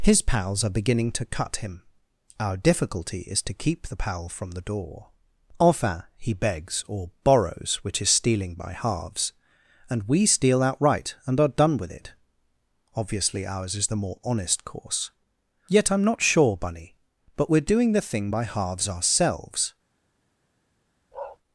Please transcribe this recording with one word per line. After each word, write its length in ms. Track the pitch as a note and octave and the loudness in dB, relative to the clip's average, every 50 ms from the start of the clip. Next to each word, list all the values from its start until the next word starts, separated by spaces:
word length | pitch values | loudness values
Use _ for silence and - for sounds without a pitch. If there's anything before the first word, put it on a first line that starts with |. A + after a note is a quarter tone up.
His 220 | - G#3 G#3+ G#3 - | 8 8 6 6 4
pals 400 | - - A2 F2+ F#2+ G2+ G2+ A2 | 4 2 2 0 -2 -2 -2 -2
are 80 | G#2 | 0
beginning 400 | F#2 A2 G2+ B2+ A#2+ A#2 A#2 A#2 | -2 0 2 2 2 2 0 -2
to 140 | - - A#2+ | -4 -4 -6
cut 320 | - - - C3 - - | -6 -4 -6 -4 -4 -4
him; 260 | - - G2+ F2 F2 _ - _ _ _ _ _ _ _ _ - - | -8 -6 -8 -10 -12 _ -20 _ _ _ _ _ _ _ _ -10 -6
our 180 | A2 G2+ F#2+ | -4 -4 -4
difficulty 640 | F#2+ - D#3 F3 - C#3 - - F#2 E2 - - F2+ | 2 4 4 4 4 0 -4 -4 -6 -6 -6 -8 -10
is 240 | - - G2+ - - | -8 -4 -4 -4 -4
to 100 | - G2+ | -4 -10
keep 320 | - - D3+ E3+ - - | -2 -2 -2 -2 -2 -6
the 100 | - | -10
pal 360 | - - - G#2+ F#2 F2 E2+ F2 | -4 -4 -4 -2 -2 -6 -8 -10
from 240 | - - G#2 F#2 | -10 -10 -10 -10
the 80 | F2+ F#2 | -10 -10
door. 480 | F2 - G#2 G#2 F2+ D2+ - F#2+ G#2 - _ _ _ _ _ _ _ _ - - | -8 -6 -6 -6 -6 -8 -12 -16 -18 -20 _ _ _ _ _ _ _ _ -2 4
Enfin, 440 | E3+ F3 E3 - - G#2 E2+ E2 - - _ | 4 4 4 4 0 -2 -2 -4 -10 -18 _
he 160 | - - A#2+ | -8 -4 -4
begs 520 | A2 F#2 - G#2+ F2+ D2+ E2 - - - - | -2 0 -2 -2 -2 -4 -8 -8 -8 -8 -6
or 240 | - G#2 G2+ F2+ F2 _ _ _ | -6 -8 -8 -8 -10 _ _ _
borrows, 560 | C#3 C3+ B2 G2 D#2+ - - - - - - | 6 6 6 4 0 -4 -10 -6 -6 -6 -4
which 180 | - G2+ - - | -6 -6 -6 -2
is 80 | G#2 - | 0 2
stealing 460 | - - - B2 A2+ G#2 F#2+ F2 E2+ | 2 2 2 2 0 0 -2 -8 -10
by 160 | E2+ - F2+ | -10 -10 -10
halves; 600 | F2+ - - A#2 G2+ E2 E2 F2+ - - - - _ _ _ _ _ _ _ _ _ _ - - | -8 -4 -2 -2 -2 -2 -6 -8 -6 -6 -6 -6 _ _ _ _ _ _ _ _ _ _ -8 -6
and 160 | B2+ A2+ G2 | -4 -4 0
we 180 | G#2 C#3 F#3 G#3+ | 0 2 2 4
steal 380 | G3+ - - C#3 C3 B2+ C3 | 2 2 4 4 4 4 4
outright 540 | C3 C3 C3 - C#3+ D3 A#2+ - - - - _ _ | 2 0 0 2 2 2 2 2 -2 -8 -12 _ _
and 140 | - B2+ C3 | -2 2 4
are 80 | D3+ C#3+ | 4 2
done 300 | - - D3 D#3+ D3+ G#2+ | 4 4 4 4 4 0
with 120 | F#2 D#2+ | -4 -6
it. 220 | - - - - - _ _ _ _ _ _ _ _ _ _ _ _ _ _ _ _ | -10 -14 -16 -18 -20 _ _ _ _ _ _ _ _ _ _ _ _ _ _ _ _
Obviously 500 | A#2 A2 - A2+ G2+ - - - G2+ F#2+ | -6 -4 -4 -4 -2 -2 -2 -4 -4 -8
ours 300 | F#2+ G2 F#2+ F#2+ F#2 F#2+ | -6 -6 -8 -6 -6 -4
is 140 | G#2 G2 - | -4 -2 -2
the 100 | A2 G#2 | -2 -4
more 220 | G2+ F#2+ G2 _ | -4 -4 -8 _
honest 400 | - B2 B2 A2 F2+ - - - | -4 -2 -2 -2 0 -2 -2 -4
course. 480 | _ - - - - - - - - - _ _ _ _ _ _ _ _ _ _ _ | _ -14 -14 -14 -10 -6 -6 -6 -6 -8 _ _ _ _ _ _ _ _ _ _ _
Yet 240 | - F3+ G#3 G#3 - | 2 2 4 4 4
I'm 140 | G3 G3 G3 | 2 4 2
not 180 | A3 A#3 - | 2 0 2
sure, 340 | - - - E3 D3+ A#2 G2 | 0 2 6 6 4 4 4
Bunny, 380 | F2+ - F2+ E2+ E2 E2 - _ _ _ _ _ _ _ - _ | -2 -6 -8 -8 -12 -16 -20 _ _ _ _ _ _ _ -14 _
but 160 | - C#3+ - | -4 0 4
we're 240 | D#3 D#3 D3 - G#3 | 4 2 4 4 2
doing 160 | A#3 B3 A#3 | 4 4 4
the 100 | G#3 G#3 | 2 0
thing 300 | - - - G#2+ G2+ G2+ | 0 0 -4 -4 -2 -2
by 140 | G#2+ A2 A#2 | -2 -2 -2
halves 440 | G#2 - A2 G2 F2+ F#2 F#2 - | -2 -2 -2 -2 -2 -2 -4 -4
ourselves!" 840 | G#2 F2+ F2 - - - - F3 D3+ F#2 - - - - - - - _ _ _ _ _ _ _ _ _ _ _ _ _ _ _ _ _ _ _ _ _ _ _ _ _ _ _ _ _ C5 C#5 - - _ _ _ | -4 -4 -2 -2 0 2 2 2 2 0 -4 -10 -10 -6 -6 -6 -6 _ _ _ _ _ _ _ _ _ _ _ _ _ _ _ _ _ _ _ _ _ _ _ _ _ _ _ _ _ -12 -12 -12 -14 _ _ _